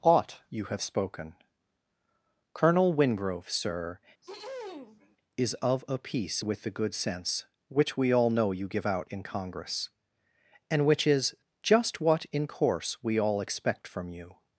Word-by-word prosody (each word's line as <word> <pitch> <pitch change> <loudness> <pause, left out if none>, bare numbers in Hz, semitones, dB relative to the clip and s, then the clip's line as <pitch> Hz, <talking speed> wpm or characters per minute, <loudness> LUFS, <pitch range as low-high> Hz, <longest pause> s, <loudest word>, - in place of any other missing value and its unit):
Aught 165 -1 +5
you 105 -3 -6
have 100 0 -6
spoken. 80 -5 -4 1.2
Colonel 175 +2 +5
Wingrove, 100 -11 +1
sir, 85 +1 -2 1.4
is 125 -3 +2
of 130 0 0
a 135 -1 -2
piece 125 - -3
with 105 -1 -4
the 115 - -3
good 110 +1 -3
sense 90 0 -1 0.2
which 150 +2 +2
we 130 -1 +2
all 120 -1 +5
know 115 -3 +2
you 95 +1 -5
give 105 +2 -4
out 95 -3 -1
in 100 -1 -9
congress, 95 -3 -5 0.8
and 150 -2 +2
which 155 0 +4
is 135 -3 +4 0.3
just 225 -5 +4
what 160 +1 +3
in 145 0 -1
course - - 0
we 110 -1 -1
all 105 -1 +2
expect 100 - -2
from 90 -1 -8
you. 85 0 -14
110 Hz, 150 wpm, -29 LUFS, 95-145 Hz, 1.4 s, Aught